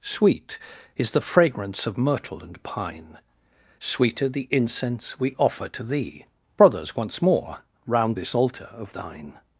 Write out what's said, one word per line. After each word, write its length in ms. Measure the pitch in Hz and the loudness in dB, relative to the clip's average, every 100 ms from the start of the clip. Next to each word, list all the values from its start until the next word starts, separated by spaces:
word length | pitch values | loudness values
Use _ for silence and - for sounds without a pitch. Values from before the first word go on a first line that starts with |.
Sweet 560 | - - 208 101 - - - - - | -8 2 4 4 -6 -16 -16 -20 -12
is 160 | - 120 | -4 0
the 100 | 143 | 0
fragrance 640 | - - 165 123 98 - | 4 4 4 2 -6 -4
of 120 | - 104 | -6 0
myrtle 440 | 135 139 - - | 0 0 -6 -12
and 200 | 87 - | -12 -14
pine, 560 | - - 90 80 80 80 _ _ _ _ _ _ | -10 -6 -6 -8 -18 -20 _ _ _ _ _ _
Sweeter 500 | - - 123 - 139 | -4 2 2 2 -2
the 180 | 139 127 | -2 0
incense 680 | 139 120 - 123 120 - - | 2 2 -2 -4 -4 -10 -4
we 160 | 131 - | -4 2
offer 320 | 139 - 95 | 0 0 -10
to 140 | - | -8
thee, 420 | 113 143 90 - - _ _ _ | -4 -4 -4 -10 -20 _ _ _
Brothers 380 | 202 98 80 | 6 6 -6
once 260 | - 110 - | -6 -6 0
more 380 | 180 143 69 76 _ _ | 2 2 -2 -16 _ _
round 300 | - 117 113 | 0 2 2
this 200 | 107 82 | -2 -2
altar 360 | 120 127 - - | 0 0 -2 -16
of 220 | 113 104 | -14 -12
thine! 480 | - 82 78 73 - _ | -10 -12 -12 -16 -18 _